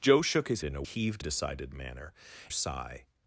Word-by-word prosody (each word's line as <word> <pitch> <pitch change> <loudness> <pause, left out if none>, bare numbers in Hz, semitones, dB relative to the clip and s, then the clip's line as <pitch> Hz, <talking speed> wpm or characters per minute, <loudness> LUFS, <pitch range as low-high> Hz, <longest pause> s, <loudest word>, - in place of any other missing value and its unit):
Joe 140 +3 +9
shook 160 -3 +4
his 120 - 0
in 75 -2 -3
a 70 - -5
heaved 110 +8 -2
decided 70 -4 -3
manner, 65 -2 -11 0.3
sigh. 65 -1 -3
75 Hz, 165 wpm, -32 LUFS, -, 0.3 s, Joe